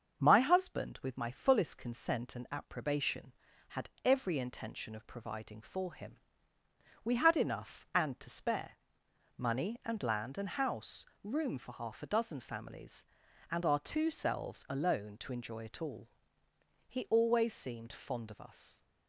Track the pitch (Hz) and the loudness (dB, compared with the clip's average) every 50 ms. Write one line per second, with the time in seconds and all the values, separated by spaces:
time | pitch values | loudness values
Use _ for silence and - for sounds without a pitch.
0 | _ _ _ _ 131 139 180 226 262 269 349 370 370 - _ - 120 123 120 - | _ _ _ _ 8 8 8 8 8 6 6 6 6 2 _ -2 -2 -2 -6 -4
1 | - 131 - - 120 120 127 - - - - 220 165 - - - - 120 120 - | -6 -4 -2 -2 -4 -4 -4 0 4 6 6 6 4 2 -2 -6 -6 -8 -6 -4
2 | - - 147 117 120 - - 123 123 - 143 147 - _ - 120 123 147 143 147 | -2 -2 0 0 -2 -4 -6 -8 -6 -6 -6 -8 -8 _ -10 -4 -2 0 0 0
3 | - - - - - 127 _ _ _ _ _ - _ _ - - - - _ - | 0 -2 -2 -4 -10 -14 _ _ _ _ _ -20 _ _ -6 -6 -6 -6 _ 0
4 | - 240 269 262 - 196 165 139 123 123 - - - 113 107 - - - 110 110 | 4 4 4 4 2 -2 0 0 0 -2 -4 -6 -8 -8 -6 -8 -8 -8 -8 -10
5 | - - - 120 107 113 110 110 107 - 110 110 - - - 185 190 175 - - | -10 -10 -12 -8 -6 -6 -6 -6 -8 -10 -12 -14 -14 -6 -4 -4 -4 -4 -6 -8
6 | 104 110 117 _ _ _ _ _ _ _ _ _ _ _ _ _ _ - - - | -12 -12 -12 _ _ _ _ _ _ _ _ _ _ _ _ _ _ -20 -20 -4
7 | - 226 247 233 294 330 330 330 208 139 113 104 - - - - - _ - 180 | 0 2 2 6 6 6 6 6 2 2 0 -2 -4 -10 -14 -18 -20 _ 0 2
8 | 160 147 127 _ - - - - - 233 226 - - - - _ _ _ _ _ | 2 2 -2 _ -8 -6 -6 -2 0 0 0 0 -2 -6 -14 _ _ _ _ _
9 | _ _ _ _ _ _ _ - 123 120 117 123 151 202 233 - - - 226 202 | _ _ _ _ _ _ _ -2 0 0 0 0 0 -2 -4 -4 -4 -4 -4 0
10 | - 117 107 107 110 123 135 196 202 185 - - 269 240 143 110 - - - - | 0 0 0 0 -2 -4 -4 -4 -4 -4 -2 0 0 0 0 -2 -4 -6 -6 -6
11 | - - _ _ - 202 233 311 320 254 156 123 - - 117 - 120 113 107 - | -8 -10 _ _ -8 -2 -2 0 0 0 -2 -4 -6 -10 -8 -6 -6 -6 -6 -8
12 | - 143 - 220 233 - 165 131 - - 120 107 113 113 110 107 110 110 - - | -4 0 2 0 2 0 -6 -8 -6 -6 -8 -8 -8 -10 -12 -12 -12 -12 -12 -14
13 | - _ _ _ _ _ _ - - - 170 170 170 165 147 147 _ - - 311 | -14 _ _ _ _ _ _ -20 -8 -4 -4 0 2 2 2 2 _ 0 0 2
14 | 311 330 - - - 123 113 107 107 104 107 - - - 139 135 156 180 160 107 | 0 2 0 2 2 2 0 0 -4 -6 -6 -8 -6 -4 -2 0 2 2 2 2
15 | 101 107 101 - - - 127 123 117 - 113 113 113 110 - - 160 151 117 104 | 0 -8 -10 -10 -6 -4 -4 -4 -4 -6 -6 -6 -6 -8 -6 -6 -6 -6 -6 -8
16 | 110 _ _ _ _ _ _ _ _ _ _ _ _ _ _ _ _ _ - 254 | -12 _ _ _ _ _ _ _ _ _ _ _ _ _ _ _ _ _ -6 -6
17 | - _ 220 226 233 233 233 233 226 226 - - - 131 120 117 113 117 - - | 0 _ 4 6 6 6 6 6 4 4 2 -2 -4 -4 -6 -6 -8 -10 -12 -14
18 | - - 135 120 113 107 107 - - - - - - - - - _ _ _ _ | -4 -4 -2 -2 -2 -6 -8 -12 -14 -16 -14 -12 -10 -10 -10 -10 _ _ _ _
19 | _ | _